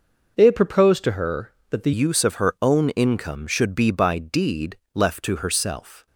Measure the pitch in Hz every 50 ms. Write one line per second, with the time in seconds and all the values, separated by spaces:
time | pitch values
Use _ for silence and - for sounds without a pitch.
0 | _ _ _ _ _ _ _ - 208 233 233 - 196 - - 196 196 196 185 -
1 | - 135 101 92 87 82 82 73 110 - _ _ _ _ - 110 - 143 127 107
2 | 135 165 160 - - 107 - - 104 95 - _ 120 131 143 151 156 143 - -
3 | 123 123 120 - - 85 71 69 76 78 - - 131 101 92 120 117 113 98 90
4 | 98 90 87 85 80 80 - 156 190 147 90 78 76 82 - _ _ _ _ 98
5 | 104 90 - - - - 95 - - 87 - - - 104 76 62 _ - - -
6 | _ _ _